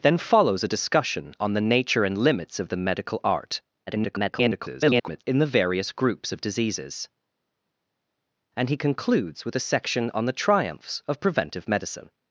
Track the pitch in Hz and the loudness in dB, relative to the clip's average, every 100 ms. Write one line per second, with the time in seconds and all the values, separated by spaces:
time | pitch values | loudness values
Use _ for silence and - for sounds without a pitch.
0 | 143 170 - 220 151 95 104 107 - 160 | 4 2 4 4 6 2 -2 -2 2 2
1 | - - 71 - 104 104 107 120 127 120 | 2 -6 -10 -4 -2 0 4 2 2 0
2 | 98 98 127 113 80 - 87 90 92 92 | 2 2 2 2 -4 -8 -4 -2 -2 -2
3 | - 110 101 87 - - _ _ - 107 | -4 -2 0 -2 -4 -12 _ _ -6 -2
4 | 107 101 101 - 120 104 - 65 - 123 | -2 0 -2 2 0 0 -6 0 2 2
5 | - 80 - 131 151 123 90 90 95 - | 0 -8 -2 0 2 2 2 0 -2 0
6 | 127 90 - - 107 101 113 90 69 - | 0 0 -8 -6 -4 -2 -2 -4 -10 -12
7 | - _ _ _ _ _ _ _ _ _ | -14 _ _ _ _ _ _ _ _ _
8 | _ _ _ _ _ - 127 147 147 139 | _ _ _ _ _ -4 -2 0 0 0
9 | - 226 90 - 117 127 - 131 - 123 | 2 2 0 -6 -6 -4 -2 -2 0 -2
10 | 117 107 120 - - 202 104 76 - - | -2 0 -2 0 2 4 2 -6 -10 -10
11 | - 147 196 156 80 90 98 104 - - | -6 -2 0 0 -2 -6 0 -2 -2 -12
12 | - _ _ | -16 _ _